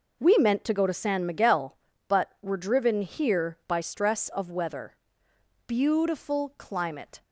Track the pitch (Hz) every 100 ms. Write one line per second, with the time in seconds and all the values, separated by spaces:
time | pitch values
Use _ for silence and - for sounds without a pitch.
0 | _ _ 294 427 220 202 - 196 190 175
1 | 208 196 175 165 233 165 135 _ _ _
2 | _ 196 - _ 196 190 185 262 233 208
3 | 190 - 285 185 165 160 - 170 165 -
4 | 208 220 - - 175 175 165 139 110 _
5 | _ _ _ _ _ _ - 233 285 311
6 | 330 311 - 285 285 - - 185 170 147
7 | - - _